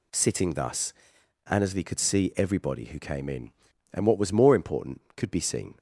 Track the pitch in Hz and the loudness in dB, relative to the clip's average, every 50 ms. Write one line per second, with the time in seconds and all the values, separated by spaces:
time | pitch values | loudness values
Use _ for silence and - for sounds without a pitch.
0 | _ _ - - - 117 - - 95 87 71 71 65 60 - - - - - _ | _ _ -4 0 0 0 2 0 -2 -2 -2 -4 -4 -4 -4 -6 -8 -8 -10 _
1 | _ _ _ _ _ _ _ _ _ - - 101 101 92 95 98 82 - - - | _ _ _ _ _ _ _ _ _ -2 0 0 0 0 -2 -4 -4 -4 -4 -4
2 | - - - 98 95 - - - 98 90 101 87 - 71 65 62 57 57 76 73 | -2 0 2 2 2 2 0 0 0 0 0 -2 -2 -4 -6 -6 -8 -12 -12 -12
3 | - - 73 69 67 69 67 62 58 55 _ _ _ _ _ _ _ _ - 87 | -8 -6 -6 -6 -4 -6 -6 -6 -8 -12 _ _ _ _ _ _ _ _ -6 2
4 | 101 113 107 95 101 95 104 107 127 143 135 92 80 - 78 62 - 67 65 - | 2 2 4 4 2 2 4 6 8 8 8 6 2 -2 -4 -4 -4 -8 -12 -12
5 | _ _ _ - - 104 - 87 - - - 58 50 50 - _ | _ _ _ -6 -6 -2 -2 -4 -2 -2 -4 -6 -8 -10 -16 _